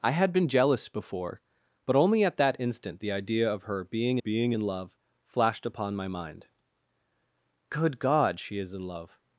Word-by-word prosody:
I - - +4
had 180 +5 +3
been 185 -2 +4
jealous 130 -2 +3
before, 90 -1 -7 0.4
but 130 - +2
only 205 +10 +6
at 185 - +1
that 135 -3 +3
instant 120 -1 -5
the 105 -1 -4
idea 110 +3 0
of 105 -3 -5
her 100 -2 -4
being 115 +7 0
being 120 0 0
in 115 -2 0
love 95 -3 -5 0.3
flashed 115 -1 +1
upon 105 -4 -4
my 95 -1 -5
mind. 90 -4 -9 1.2
"Good 150 -4 0
God! 135 - +3
she 100 - -7
is 95 -1 -6
in 95 -1 -8
love!" 85 -2 -12
115 Hz, 180 wpm, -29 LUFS, 95-130 Hz, 1.2 s, only